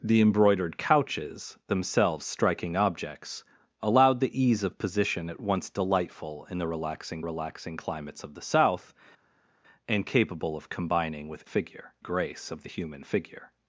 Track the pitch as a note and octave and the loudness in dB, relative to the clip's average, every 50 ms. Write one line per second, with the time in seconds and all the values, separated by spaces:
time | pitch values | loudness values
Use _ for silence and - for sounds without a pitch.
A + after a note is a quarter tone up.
0 | - A2 A2+ A2 G#2+ G#2+ G2 G#2+ G#2 G2+ G2+ F#2 F2+ E2+ E2 - - - D#3 D3 | 4 6 6 8 8 6 6 8 6 6 6 4 0 -4 -4 -6 2 4 4 4
1 | C#3 - - - D2+ C#2+ - - - - - _ _ - G#2 F#2 F2+ - - A#2+ | 4 0 -6 -8 -6 -8 -10 -12 -14 -14 -16 _ _ -2 -2 -2 -2 0 2 2
2 | G#2+ F2+ D#2+ D2 - - - - A#2 F#2+ E2+ - - F2 E2 F#2 G#2 G2 E2+ - | 4 4 2 -4 -8 -12 -2 0 2 2 2 0 -4 -2 0 2 2 2 0 -2
3 | - D2 D2 - - - - - _ _ _ _ _ _ _ _ - G#2+ A2+ B2+ | -8 -10 -10 -12 -14 -14 -14 -14 _ _ _ _ _ _ _ _ -2 4 6 6
4 | C3 C3 C3 B2 C3 - - C3+ C3 B2 A2+ G2+ G2+ F2+ - _ - F#2+ F2 G#2 | 6 6 6 2 0 -2 0 2 4 4 4 2 2 -2 -2 _ -6 -2 0 0
5 | G2+ - - F2+ E2 E2 E2+ - A2 G2+ G2 F#2+ - - _ G2+ F#2+ F#2 G2 F#2 | 0 0 -2 -4 -6 -8 -8 -6 -2 0 0 0 -2 -6 _ -4 0 2 2 2
6 | F2 E2 - - - D#2 D2+ D2+ D2 - F#2+ F2+ F2 E2 E2 D#2+ D#2+ D#2+ D#2+ - | 2 -2 -8 -10 -10 -10 -10 -10 -10 -8 -6 -4 -2 -2 -4 -4 -4 -6 -6 -8
7 | - - F2 E2 D#2+ E2+ D#2+ D#2+ D#2+ D#2+ - - - F#2 E2 D#2 - - E2 D#2 | -10 -10 -8 -8 -6 -6 -6 -6 -6 -8 -8 -10 -12 -10 -10 -8 -8 -6 -6 -6
8 | D2 D2 - - - D2+ D2 D2+ - - - D#3 D3+ A2 F2+ F2 - - _ _ | -8 -10 -12 -14 -16 -14 -14 -16 -6 0 2 4 4 4 2 -2 -8 -18 _ _
9 | - - - _ _ _ _ _ _ _ _ _ _ _ _ _ _ - A2 G2+ | -20 -20 -20 _ _ _ _ _ _ _ _ _ _ _ _ _ _ -2 -2 -2
10 | F#2+ - - B2+ A2 - F#2 D#2+ F2+ D#2+ D#2 D#2 - _ - - F2 D#2+ F2 E2+ | -2 2 2 2 2 2 -2 -6 -4 -6 -6 -6 -10 _ -8 -6 -2 0 0 0
11 | E2 D#2+ D#2 D2 D2+ D2+ D#2 D2 - - - G#2+ E2 - - - - - _ _ | 0 -2 -6 -8 -10 -10 -12 -14 -14 -2 -2 -2 -2 -2 -14 -20 -20 -20 _ _
12 | - - F2 F2+ E2+ C#2+ D2 - - - E2 D2+ - - - - F2+ D#2 D2+ C#2 | -8 -4 -2 -2 -2 -2 -6 -12 -12 -12 -12 -12 -12 -12 -8 -8 -8 -8 -10 -14
13 | C#2 - - G2+ E2 - - - - - _ _ _ | -8 -2 -2 -2 -2 -4 -18 -18 -20 -20 _ _ _